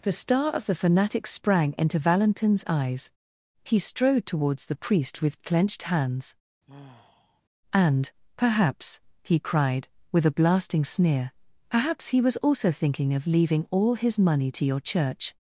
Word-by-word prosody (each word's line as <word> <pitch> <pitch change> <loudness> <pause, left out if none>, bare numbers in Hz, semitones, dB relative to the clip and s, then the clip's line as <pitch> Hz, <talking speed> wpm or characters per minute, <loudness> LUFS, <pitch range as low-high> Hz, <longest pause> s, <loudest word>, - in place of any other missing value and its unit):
The 200 - 0
star 265 - +3
of - - -4
the 195 - 0
fanatic 190 +6 +1
sprang 170 -8 +2
into 160 +1 0
Valentin's 205 +5 +2
eyes; 130 -4 -2 0.5
he 225 -5 +2
strode 255 +3 +1
towards 145 -6 -2
the 150 - -5
priest 160 - -1
with 150 -1 -3
clenched 175 +4 0
hands. 130 -5 -2 1.3
"And, 145 -9 +2 0.2
perhaps," 215 - +1 0.2
he 165 -3 +1
cried, 135 -5 -1 0.2
with 170 -2 +2
a 155 - +4
blasting 165 0 +2
sneer, 140 -6 +2 0.4
"perhaps 265 +8 0
he 255 -1 +2
was 250 0 +2
also 280 -9 +3
thinking 140 -3 -2
of 140 0 -4
leaving 165 -1 +1
all 210 +6 +1
his 235 -1 0
money 150 -9 +2
to 145 - -2
your 135 0 -2
church." 145 -8 -2
170 Hz, 145 wpm, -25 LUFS, 145-210 Hz, 1.3 s, a